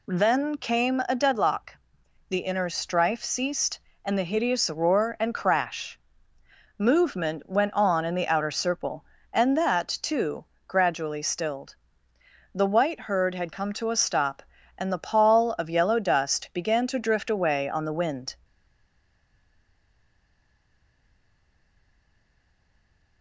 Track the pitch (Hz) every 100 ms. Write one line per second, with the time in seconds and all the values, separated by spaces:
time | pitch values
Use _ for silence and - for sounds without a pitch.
0 | - 180 214 254 294 294 - 233 247 262
1 | - 254 277 233 165 - - - _ _
2 | _ _ _ 185 - 185 180 - - 175
3 | 175 233 - - 262 285 - - _ _
4 | - 202 170 214 240 247 - 156 170 196
5 | 226 - 226 226 190 156 123 - - -
6 | _ _ _ _ _ - _ - 208 320
7 | 330 185 160 160 - 190 202 202 202 165
8 | 165 180 - 160 151 - 180 175 143 151
9 | _ _ _ - 254 277 320 180 - -
10 | - 302 165 143 - _ - 190 180 165
11 | 156 151 151 - 160 139 147 - _ _
12 | _ _ _ - _ 190 196 208 269 220
13 | - 196 185 185 175 - 202 202 226 226
14 | - 165 139 - - _ _ - 190 185
15 | - 220 214 226 233 - 160 165 185 233
16 | 190 143 139 - - 180 175 226 247 262
17 | 226 214 - 214 170 143 139 151 156 156
18 | 175 135 131 - _ _ _ _ _ _
19 | _ _ _ _ _ _ _ _ _ _
20 | _ _ _ _ _ _ _ _ _ _
21 | _ _ _ _ _ _ _ _ _ _
22 | _ _ _ _ _ _ _ _ _ _
23 | _ _